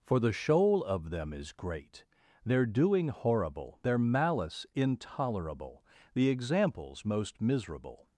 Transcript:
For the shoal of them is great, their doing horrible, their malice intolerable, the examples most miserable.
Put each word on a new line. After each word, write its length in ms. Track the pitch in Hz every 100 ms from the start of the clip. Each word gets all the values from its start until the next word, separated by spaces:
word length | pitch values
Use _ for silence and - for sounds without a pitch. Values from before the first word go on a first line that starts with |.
For 160 | - 127
the 140 | 117
shoal 500 | 101 - 156 208 202
of 260 | 95 95 80
them 200 | 85 76
is 200 | 73 73
great, 540 | - 90 80 - - _ _ _ _
their 220 | 113 127
doing 440 | 123 104 180 190 160
horrible, 720 | - 117 117 80 73 64 -
their 160 | 123 120
malice 640 | 120 127 165 147 82 - -
intolerable, 1080 | 139 135 127 - - 131 104 80 71 69 - _ - -
the 140 | 123 131
examples 760 | 127 123 180 196 - 69 71
most 360 | 104 104 101 -
miserable. 680 | 110 135 98 73 69 60 _